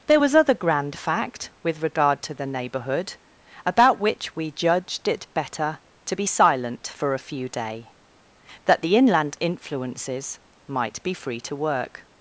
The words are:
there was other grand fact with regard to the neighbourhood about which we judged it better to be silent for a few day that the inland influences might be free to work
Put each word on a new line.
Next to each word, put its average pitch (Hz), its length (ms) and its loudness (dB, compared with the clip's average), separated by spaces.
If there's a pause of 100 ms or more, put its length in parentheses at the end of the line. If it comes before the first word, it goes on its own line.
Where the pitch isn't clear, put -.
there 302 120 6
was 285 160 4
other 302 200 6
grand 147 440 0
fact - 520 -6 (120)
with 156 200 -2
regard 147 420 2
to 147 100 -10
the 139 120 -8
neighbourhood 135 680 -6 (520)
about 240 340 6
which - 360 -4
we 160 140 -4
judged 175 580 0
it - 260 -4
better 156 460 -4 (260)
to - 100 -4
be 196 120 -4
silent 131 640 2
for 139 280 -4
a 131 40 -4
few 127 300 -8
day 113 440 -10 (720)
that - 180 2
the 175 140 4
inland 170 440 4
influences 135 1000 -6 (280)
might 123 360 -4
be 180 120 -4
free 120 260 -8
to - 160 -10
work 143 500 -6 (140)